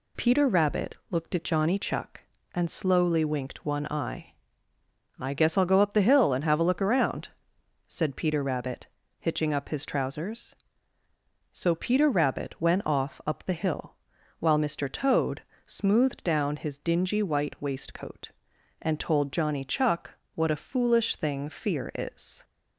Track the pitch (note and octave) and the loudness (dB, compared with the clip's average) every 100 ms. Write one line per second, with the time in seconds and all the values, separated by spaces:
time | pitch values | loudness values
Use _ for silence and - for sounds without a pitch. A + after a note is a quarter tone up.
0 | _ - A#3+ B3+ C#4+ F#3 D3+ - - - | _ -2 2 4 4 4 2 0 -6 -10
1 | _ E3+ _ E3+ - D#3 D#3 G3 - B2 | _ -4 _ -4 0 2 2 0 -2 -4
2 | - - _ _ _ F#3 E3+ - F#3 F3+ | -6 -18 _ _ _ -4 -2 0 2 4
3 | F3 E3 D#3 D3+ C#3 - D3+ D3 D3 D3+ | 4 2 2 0 -4 -6 -4 -2 -2 -2
4 | A#2+ A#2+ - _ _ _ _ _ _ _ | -4 -6 -12 _ _ _ _ _ _ _
5 | _ - C3 C#3 D#3 - F3+ F#3+ G3+ G#3+ | _ -8 -6 0 2 2 2 4 4 2
6 | F#3+ C#4+ E3 C3 D#3 D3+ E3+ F3+ G3 C4 | 4 4 4 2 0 2 2 2 0 2
7 | F3 - - _ _ _ _ _ _ - | 0 -2 -10 _ _ _ _ _ _ -2
8 | D3+ C3 D#3 D3+ C#3 B2+ B2+ - - _ | -2 0 -2 0 0 -2 -4 -8 -12 _
9 | _ _ - - D#3 D3 - C#3+ - C#3+ | _ _ -4 -2 0 -2 -2 -6 -4 -4
10 | C3 C#3+ F3+ A3+ - - _ _ _ _ | -4 -4 -8 -8 -14 -20 _ _ _ _
11 | _ _ _ _ _ - F3+ E3 - B3+ | _ _ _ _ _ -4 -2 -2 0 2
12 | D4+ G3 C#3+ - - - E3 F#3 - C#3+ | 2 4 2 0 -8 -2 0 2 0 0
13 | C3+ - - D3+ - F3 F#3+ C#3 - _ | -2 -4 -6 -4 -4 -2 -2 -2 -8 _
14 | _ _ _ _ E3 D3+ D3 - - - | _ _ _ _ 2 2 0 -2 -4 -2
15 | C4+ G3+ B2+ C#3 _ _ - - G3 G#3+ | 2 2 2 -6 _ _ -10 -2 2 4
16 | C4 - - D#3 C#3+ D3 D#3 C#3 - E3+ | 2 0 -2 0 0 -2 -6 -4 0 0
17 | F#3 G#3 G3 D3 D3 - C#3+ C3+ - - | 2 0 0 0 -2 -4 -4 -4 -8 -10
18 | - - - _ _ _ _ _ D#3+ D#3 | -12 -12 -18 _ _ _ _ _ -2 -2
19 | - D3 C#3+ - D#3 C#3+ C3+ - B3+ E3+ | 0 0 2 0 -2 -2 -6 -2 0 0
20 | - _ _ - D#3+ D3+ - B3+ A#3+ A#3 | -6 _ _ -2 0 0 -2 -2 2 2
21 | - - D3+ C#3 D3 - - D#3 A#2 - | 2 -2 -2 -2 -6 -4 -4 -2 -4 -6
22 | - - - - - _ _ | -6 -8 -14 -14 -18 _ _